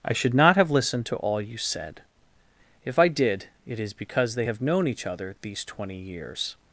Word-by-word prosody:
I - - -1
should 125 +2 +1
not 160 +7 +9
have 195 -5 +5
listened 125 -4 +1
to - - -3
all 105 0 -2
you 110 +3 -11
said; - - -4 0.8
if 130 - -7
I 170 - +9
did, 135 - 0 0.2
it 120 -2 -8
is 105 -2 -6
because 115 +3 -2
they 120 -2 -1
have 115 -1 -4
known 165 +6 +2
each 125 - -4
other 95 +1 -8
these 105 -2 -7
twenty 95 -3 -10
years. 95 -3 -7
115 Hz, 205 wpm, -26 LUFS, 100-135 Hz, 0.8 s, not